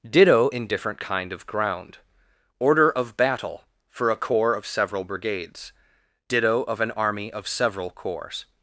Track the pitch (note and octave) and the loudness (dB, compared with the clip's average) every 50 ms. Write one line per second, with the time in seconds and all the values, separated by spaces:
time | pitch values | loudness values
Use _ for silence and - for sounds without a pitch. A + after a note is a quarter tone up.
0 | - A#2 A2 E3 G3 F3+ C3+ A2+ A#2+ - - B2 A#2 G2+ G#2+ F#2+ - A2 G#2 - | -12 2 6 6 8 8 8 6 4 2 0 -4 -4 -4 -4 -4 -4 -6 -8 -8
1 | - - G2 F#2 F2+ F2+ F2+ E2+ - - - G#2+ G#2+ G#2 F2+ F2+ F2 E2 - - | -6 -4 -4 -4 -4 -6 -10 -12 -12 -6 -4 -2 -2 -2 -2 -6 -10 -16 -20 -20
2 | _ _ _ _ _ _ _ _ _ _ _ _ B2 C#3 D#3 D#3 D#3 D#3 - C3 | _ _ _ _ _ _ _ _ _ _ _ _ 2 4 6 6 6 4 4 0
3 | B2 A#2 A2 - B2 C3+ C3 A#2 - F2+ D#2 - _ _ _ _ _ _ _ - | -4 -4 0 0 0 0 0 -4 -6 -8 -10 -12 _ _ _ _ _ _ _ -2
4 | A#2+ A2+ A2 - - - B2+ A2 A2+ A#2 A2+ G#2 - - - A2+ G#2 F#2 G2+ G2 | 0 0 0 0 0 0 2 2 4 2 0 -2 -6 -6 -2 -2 -2 -2 -2 -6
5 | F#2+ F#2 G2 F2+ G2 A2 G#2 F#2 E2+ - _ - - - _ _ _ _ _ _ | -6 -6 -8 -6 -4 -6 -6 -6 -8 -12 _ -20 -20 -20 _ _ _ _ _ _
6 | _ _ _ _ _ _ B2 A#2+ A2+ A2+ A2+ B2 - - A2+ G#2 A2+ A2+ A2+ G#2+ | _ _ _ _ _ _ 0 2 2 2 2 2 0 -4 -2 -2 -2 -4 -2 -2
7 | A2 G#2+ G#2 G2+ G2+ - - G#2+ G2 - - - B2+ A2+ F#2+ G2 F2+ F2+ - - | -2 -2 -2 -4 -10 -10 -10 -10 -10 -8 -4 -2 -2 -2 -2 -4 -8 -8 -10 -8
8 | - G2+ F2 D2+ - - - - - _ _ _ | -8 -8 -8 -8 -10 -12 -14 -14 -16 _ _ _